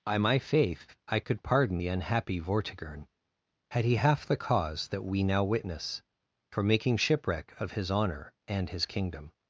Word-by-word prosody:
By 105 0 +1
my 110 +6 +4
faith, 145 - 0
I - - +2
could - - -3
pardon 125 -9 +3
the 90 +1 -2
unhappy 95 +1 -1
Vortigern, 80 -5 -4 0.6
had 120 -1 +1
he 120 +1 +4
half 145 +5 +3
the - - +2
cause - - 0
that 100 -2 -5
we 95 +1 0
now 95 +1 +3
witness, 100 -6 -3 0.5
for - - -1
making 110 +3 +3
shipwreck 155 +7 +1
of - - -4
his 95 -3 -3
honour 95 -7 -1
and 100 -3 -3
his 90 -3 0
kingdom." 85 -5 -6
100 Hz, 170 wpm, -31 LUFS, 90-115 Hz, 0.6 s, my